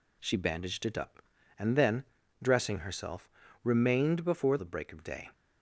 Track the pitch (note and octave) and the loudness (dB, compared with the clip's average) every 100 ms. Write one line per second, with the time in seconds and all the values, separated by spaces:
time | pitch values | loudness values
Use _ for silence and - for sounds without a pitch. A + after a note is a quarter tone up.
0 | _ _ - G2+ F2 E2 F2+ - A2+ - | _ _ -2 0 0 -2 -6 -4 -4 -4
1 | - - _ _ _ - G#2+ C3 B2 - | -8 -12 _ _ _ -4 0 4 4 2
2 | - _ _ _ B2 B2 - G2 G2 - | -6 _ _ _ 4 4 2 -4 -6 -8
3 | E2+ E2 - _ - - A#2+ A#2+ B2 B2+ | -8 -10 -14 _ -20 -6 0 4 4 4
4 | D3 E3 E3 - C3+ C#3 E2+ E2 D2+ D#2+ | 2 0 -2 0 2 0 -2 -8 -8 -12
5 | - C2+ - _ _ _ | -10 -10 -12 _ _ _